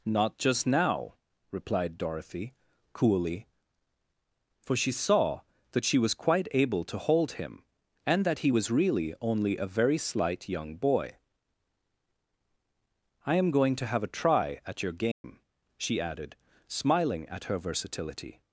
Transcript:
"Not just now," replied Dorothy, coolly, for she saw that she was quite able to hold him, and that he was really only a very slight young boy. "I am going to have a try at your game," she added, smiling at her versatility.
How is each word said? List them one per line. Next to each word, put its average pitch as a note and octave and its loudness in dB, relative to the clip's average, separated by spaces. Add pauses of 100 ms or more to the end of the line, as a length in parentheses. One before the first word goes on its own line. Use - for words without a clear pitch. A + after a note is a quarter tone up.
"Not G#2+ 2
just B2+ 2
now," B2+ 0 (380)
replied F2+ -2
Dorothy, E2+ -6 (380)
coolly, F#2 2 (1160)
for C3+ 0
she B2+ 0
saw B2 0 (300)
that - -2
she - 2
was A2+ 2
quite F3 0
able B2 2
to - -8
hold D#3+ 2
him, B1 -10 (420)
and F3+ 2
that E3 0
he C#3+ 4
was A2+ 2
really A#2 2
only G#2 0
a G2 -4
very A#2 2
slight F2+ -2
young D#2+ -6
boy. A2+ 0 (2000)
"I D3 4
am F#3 4
going C3+ 4
to B2 -4
have A2 0
a G#2 -8
try G2 2
at - -8
your F#2 -2
game," F#2+ -6 (360)
she G#2+ -2
added, D#2 -8 (300)
smiling C#3 0
at - -10
her F#2+ -2
versatility. D#2+ -8 (120)